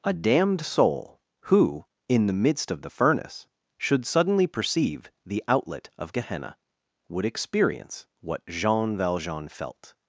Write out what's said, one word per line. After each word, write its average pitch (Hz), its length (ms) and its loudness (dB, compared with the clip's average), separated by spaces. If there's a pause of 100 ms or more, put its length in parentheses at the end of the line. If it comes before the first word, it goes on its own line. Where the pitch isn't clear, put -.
A 196 100 0
damned 156 520 2
soul, - 540 0 (220)
who, 87 440 2 (240)
in 117 160 4
the 101 80 2
midst 123 380 0
of 78 100 -6
the 71 80 -10
furnace, - 560 0 (320)
should 135 260 0
suddenly 180 440 2
perceive 107 640 -4 (120)
the 101 240 -4
outlet 82 500 -2
of 82 160 -8
Gehenna, 80 420 -6 (540)
would 92 160 -4
experience - 800 -4 (160)
what 80 260 -8
Jean 107 480 0
Valjean 85 540 -4
felt. - 440 -14 (160)